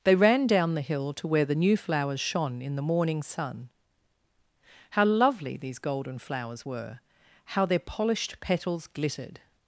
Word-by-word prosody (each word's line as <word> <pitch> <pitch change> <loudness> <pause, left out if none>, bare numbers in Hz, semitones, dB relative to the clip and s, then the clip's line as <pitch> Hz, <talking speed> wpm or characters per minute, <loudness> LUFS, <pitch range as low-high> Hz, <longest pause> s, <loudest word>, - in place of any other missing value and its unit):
They 190 0 +8
ran 230 +7 +6
down 180 -7 +4
the 155 - -1
hill 145 -1 -3
to 155 - -7
where 155 -2 +3
the 145 +1 -1
new 190 +7 +4
flowers 145 -7 -2
shone 135 -6 -2
in 140 +2 -5
the 140 - -4
morning 165 0 0
sun. 135 -5 -7 1.2
How 205 0 +5
lovely 220 - +3
these 130 -4 -9
golden 135 -3 -5
flowers 120 -1 -8
were! 120 -2 -9 0.5
How 195 -1 +1
their 180 -2 +2
polished 220 0 -2
petals 175 -3 -2
glittered! 150 -1 -6
155 Hz, 160 wpm, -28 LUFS, 135-185 Hz, 1.2 s, They